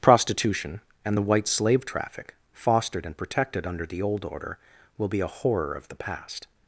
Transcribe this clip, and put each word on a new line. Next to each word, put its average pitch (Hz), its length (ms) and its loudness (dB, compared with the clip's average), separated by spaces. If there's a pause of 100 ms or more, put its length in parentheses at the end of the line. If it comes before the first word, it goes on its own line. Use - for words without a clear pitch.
Prostitution 107 800 4 (240)
and 104 140 2
the 101 40 2
white 104 240 4
slave 117 380 2
traffic, - 500 -8 (200)
fostered 113 520 0
and 80 120 -8
protected 92 500 -2
under 85 180 -4
the 87 160 -6
old 104 220 -2
order, 76 340 -8 (400)
will 107 120 -2
be 104 100 0
a 90 80 0
horror 85 460 0
of - 160 -10
the - 80 -14
past. - 500 -10 (200)